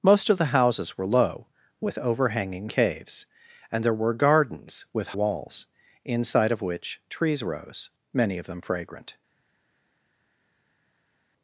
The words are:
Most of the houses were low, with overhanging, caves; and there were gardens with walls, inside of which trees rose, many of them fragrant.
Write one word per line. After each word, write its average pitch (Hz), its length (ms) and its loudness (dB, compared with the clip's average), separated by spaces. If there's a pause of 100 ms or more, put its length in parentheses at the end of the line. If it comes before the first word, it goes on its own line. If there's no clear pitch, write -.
Most 202 280 6
of 185 80 4
the 151 120 2
houses 123 460 2
were 95 80 -2
low, 107 400 2 (340)
with 208 200 -4
overhanging, 110 720 -2
caves; 107 600 -2 (440)
and 113 140 -2
there 117 100 2
were 110 180 0
gardens 131 800 0
with - 220 -4
walls, 101 560 -4 (380)
inside 117 480 0
of 107 80 -4
which 87 480 -6
trees 151 340 -4
rose, - 460 -8 (240)
many 107 240 0
of 87 80 -8
them 90 160 -10
fragrant. - 560 -8 (2250)